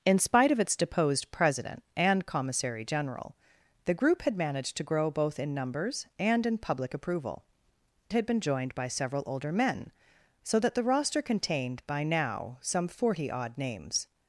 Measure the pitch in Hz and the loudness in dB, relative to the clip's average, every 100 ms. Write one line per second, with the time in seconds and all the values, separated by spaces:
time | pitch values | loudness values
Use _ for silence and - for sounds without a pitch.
0 | - 190 - 240 277 254 196 - 170 - | 6 4 6 6 6 4 2 0 0 2
1 | 151 139 - - 165 131 - - _ - | 2 2 -4 2 2 2 -8 -12 _ 0
2 | 180 190 - 147 131 127 127 113 113 151 | 2 2 0 -4 -2 -2 -4 -6 -4 -4
3 | 143 120 - - _ _ _ _ - 175 | -4 -8 -12 -16 _ _ _ _ -2 2
4 | 285 349 - 196 156 139 - - 151 156 | 4 4 2 0 -2 -2 -4 -6 -2 0
5 | 156 151 151 - 147 139 127 135 202 294 | 0 2 0 0 -4 -4 -4 -4 -4 -6
6 | - - 202 233 233 226 - 135 127 147 | -10 -2 2 2 0 -2 -2 -4 -4 -6
7 | - 175 123 71 _ _ _ _ _ _ | -4 -4 -4 -10 _ _ _ _ _ _
8 | _ 226 233 233 156 135 131 - 127 - | _ -2 2 0 2 0 -2 -4 -4 -2
9 | 131 139 127 135 147 185 254 - - _ | -2 -2 -4 -4 -2 0 0 -2 -10 _
10 | _ _ _ _ - 220 226 - 233 269 | _ _ _ _ 0 2 2 0 2 2
11 | 294 302 - 214 - 151 127 123 - 143 | 2 -2 0 -2 0 -2 -2 -6 -4 -2
12 | 151 165 135 101 98 123 - 180 175 - | 0 2 0 -4 -8 -8 -4 -2 -2 0
13 | 233 170 139 123 117 120 135 104 71 - | 0 0 -2 -4 -6 -4 -4 -6 -6 -6
14 | - _ | -6 _